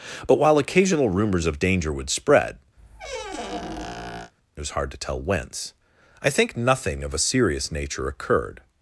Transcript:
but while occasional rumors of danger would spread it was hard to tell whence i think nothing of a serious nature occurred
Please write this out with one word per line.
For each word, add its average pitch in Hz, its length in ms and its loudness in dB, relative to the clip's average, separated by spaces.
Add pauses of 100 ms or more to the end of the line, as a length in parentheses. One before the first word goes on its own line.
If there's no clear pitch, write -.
(260)
but 131 120 6
while 151 180 6
occasional 156 520 4
rumors 92 360 2
of 78 140 -2
danger 92 320 2
would 67 180 -6
spread 87 480 4 (2000)
it 73 60 -10
was 71 120 -8
hard 69 200 -4
to - 60 -14
tell 65 240 -6
whence 76 540 -4 (480)
i 135 80 2
think 226 260 2
nothing 117 480 0
of 71 100 -6
a - 60 -4
serious 92 520 2
nature 71 360 -4
occurred 67 560 -2 (180)